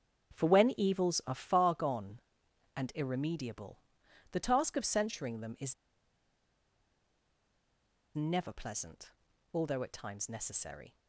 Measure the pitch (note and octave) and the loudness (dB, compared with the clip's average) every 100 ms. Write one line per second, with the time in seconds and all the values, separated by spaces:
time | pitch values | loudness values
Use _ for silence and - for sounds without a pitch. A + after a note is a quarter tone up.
0 | _ _ _ - E3 F#3+ A#3 - G3 F#3+ | _ _ _ 0 8 8 8 6 2 4
1 | F3+ E3+ - C3+ - F#3 F3+ E3 D3 A#2+ | 2 0 -4 -6 2 4 4 2 -2 -2
2 | G2 A2 _ _ _ _ _ - C3 - | -6 -14 _ _ _ _ _ -6 -4 -4
3 | C3+ B2+ D3+ E3 B2 G#2+ G2+ G2+ _ _ | -2 -2 -2 -2 -6 -8 -12 -14 _ _
4 | _ - - F#3 - B3+ D4+ C#4 - G#3+ | _ -20 -6 -4 2 2 4 -2 0 0
5 | G#3+ - C3 A2+ A2+ A2+ C3 - _ _ | 0 -2 -6 -6 -8 -6 -8 -10 _ _
6 | _ _ _ _ _ _ _ _ _ _ | _ _ _ _ _ _ _ _ _ _
7 | _ _ _ _ _ _ _ _ _ _ | _ _ _ _ _ _ _ _ _ _
8 | _ D3+ D#3 F3 A#2+ - A#2+ G#2 E2+ D#2 | _ -4 0 0 -2 -10 -8 -8 -10 -14
9 | - _ _ _ _ E3+ D#3 C3+ B2 - | -20 _ _ _ _ -4 -2 -2 -4 -8
10 | G#2+ G2+ - A2+ - - D#2+ D2 B1 _ | -10 -8 -8 -6 -8 -8 -10 -12 -16 _